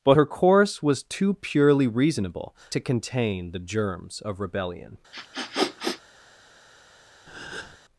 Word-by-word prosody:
But 135 +1 +7
her 150 - +7
course 195 +6 +4
was 140 -3 +1
too 195 +7 -1
purely 145 -6 +4
reasonable 120 - -1 0.2
to - - -1
contain 110 - -3
the 95 - -8
germs 95 -1 -5
of 105 -2 -8
rebellion. 90 -4 -7
120 Hz, 100 wpm, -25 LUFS, 95-145 Hz, 0.2 s, But